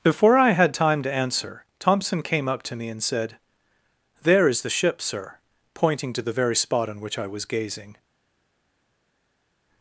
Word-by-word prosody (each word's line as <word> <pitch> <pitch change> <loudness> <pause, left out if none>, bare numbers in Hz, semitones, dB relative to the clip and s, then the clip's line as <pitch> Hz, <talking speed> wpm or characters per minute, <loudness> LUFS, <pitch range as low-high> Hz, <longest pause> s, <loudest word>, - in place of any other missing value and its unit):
Before 210 +9 +6
I 260 -2 +7
had 180 -5 +4
time 155 -3 +1
to 135 +1 -4
answer, 130 -2 -3
Thompson 190 -3 +1
came 150 -3 -2
up 130 -1 -3
to 120 - -8
me 115 0 -8
and 110 -1 -7
said, 115 -2 -3 0.8
"there 180 +4 +6
is 120 - 0
the - - -7
ship, - - 0
Sir," - - -6 0.4
pointing 145 -6 -1
to - - -4
the 115 - -5
very 120 -1 -1
spot 115 -1 +1
on 105 -1 -11
which 105 - -7
I - - -5
was 105 +1 -8
gazing. 105 -1 -7
130 Hz, 170 wpm, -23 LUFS, 115-165 Hz, 0.8 s, I